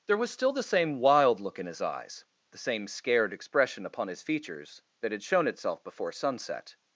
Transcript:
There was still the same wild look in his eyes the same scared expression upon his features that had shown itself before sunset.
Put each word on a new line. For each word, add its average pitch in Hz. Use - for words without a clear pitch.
There 208
was 226
still 262
the 269
same 160
wild 135
look 98
in 90
his 82
eyes 67
the -
same 110
scared 113
expression 123
upon 101
his 90
features 95
that 107
had 104
shown 175
itself 98
before 87
sunset. -